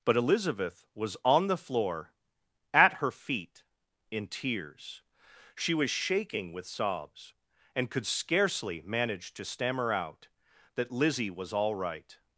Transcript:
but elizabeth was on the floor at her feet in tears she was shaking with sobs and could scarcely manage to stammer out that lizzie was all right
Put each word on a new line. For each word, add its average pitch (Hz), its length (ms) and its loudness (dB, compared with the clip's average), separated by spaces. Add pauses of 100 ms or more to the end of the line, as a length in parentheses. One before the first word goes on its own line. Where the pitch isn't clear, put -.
but 117 140 4
elizabeth 120 680 0 (100)
was 107 280 -4
on 156 240 6
the 190 100 0
floor 95 540 -2 (640)
at 165 220 8
her 131 160 0
feet - 520 -8 (460)
in 107 180 -6
tears - 760 -8 (520)
she - 180 -2
was 151 180 2
shaking 110 640 -2
with 90 120 -8
sobs - 680 -4 (420)
and 127 160 0
could 123 160 -2
scarcely 160 760 0
manage 110 500 -2
to 98 100 -10
stammer 123 480 -2
out 85 340 -4 (480)
that 123 160 -2
lizzie 123 400 0
was 90 220 -8
all 104 220 2
right 85 440 -6 (200)